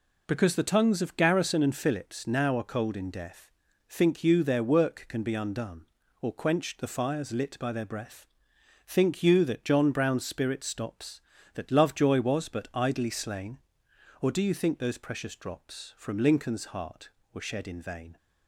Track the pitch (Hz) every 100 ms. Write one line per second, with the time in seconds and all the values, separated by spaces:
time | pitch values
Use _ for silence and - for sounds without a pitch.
0 | _ _ - 147 185 175 - 202 226 180
1 | 175 - 170 185 175 165 143 131 160 101
2 | - - - 127 143 123 110 123 113 101
3 | 95 92 85 - _ _ _ _ _ -
4 | 170 151 165 170 139 123 113 160 160 -
5 | - 117 110 110 107 101 110 85 80 _
6 | _ _ 123 - 156 165 - - 123 -
7 | 127 151 143 120 139 - 120 113 104 107
8 | 117 - _ _ _ _ _ _ _ -
9 | 185 - 175 180 151 113 - 143 147 135
10 | 135 127 - - 131 131 - - 113 _
11 | - - _ _ _ - - 135 156 -
12 | 139 135 120 151 160 110 - 123 127 131
13 | 117 - - 98 98 127 _ _ _ _
14 | - - 131 151 196 170 170 - 123 -
15 | - - 113 - 98 85 _ - - _
16 | - 104 131 151 143 113 - 101 80 -
17 | - _ _ 117 - 107 95 87 87 85
18 | 82 82 _ _